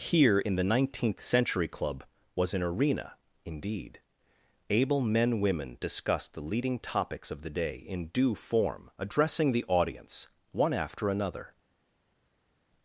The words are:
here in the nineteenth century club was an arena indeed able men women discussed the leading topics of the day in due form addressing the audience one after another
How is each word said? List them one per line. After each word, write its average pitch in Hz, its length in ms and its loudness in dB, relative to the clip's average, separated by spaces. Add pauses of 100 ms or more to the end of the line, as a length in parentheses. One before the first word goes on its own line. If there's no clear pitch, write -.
here 127 380 6
in 98 180 0
the 92 80 2
nineteenth 117 560 2
century 110 480 0
club 71 360 -6 (300)
was 92 200 0
an 92 80 0
arena 92 540 -2 (280)
indeed 80 560 -8 (680)
able 131 320 2
men 113 400 2
women 73 400 0
discussed - 520 -2
the 82 60 -8
leading 117 400 -2
topics - 540 -4
of 76 100 -8
the 80 80 -8
day 76 340 -4
in 90 220 -6
due 123 300 0
form 80 600 -2
addressing 147 540 0
the 120 160 0
audience 80 600 0 (240)
one 143 200 0
after 101 360 -2
another 98 440 -4 (1300)